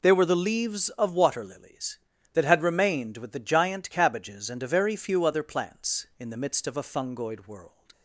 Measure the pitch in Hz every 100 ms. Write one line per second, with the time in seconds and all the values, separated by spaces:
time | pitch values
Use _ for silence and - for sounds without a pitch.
0 | 180 190 175 175 180 226 233 208 - -
1 | 202 175 165 123 98 92 - - - -
2 | _ _ _ 165 143 170 170 170 202 151
3 | 113 110 117 135 117 156 185 190 - 180
4 | 170 110 98 101 104 123 127 170 208 208
5 | - 185 165 151 151 139 98 - - -
6 | - _ 117 113 139 - - 131 135 147
7 | 131 123 113 110 98 101 87 _ _ _